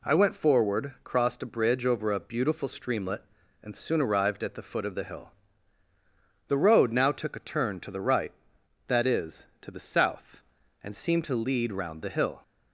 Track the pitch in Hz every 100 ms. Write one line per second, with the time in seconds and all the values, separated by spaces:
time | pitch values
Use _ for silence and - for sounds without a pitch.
0 | 127 156 202 - 156 127 107 101 135 -
1 | - 127 123 - 123 113 113 123 123 117
2 | 107 101 - 117 131 156 139 - - 113
3 | 95 104 _ _ _ _ 107 104 - 160
4 | 123 101 101 101 107 - - 113 101 95
5 | 90 80 - _ _ _ _ _ _ _
6 | _ _ _ _ _ 139 185 220 120 120
7 | 135 143 156 - - 160 117 95 - 95
8 | 104 123 78 _ _ _ _ _ - 123
9 | 123 113 80 - - _ - 92 - 170
10 | 117 - - - _ _ _ _ 104 104
11 | - 170 - 120 113 127 117 95 85 80
12 | 98 151 113 71 _ _ _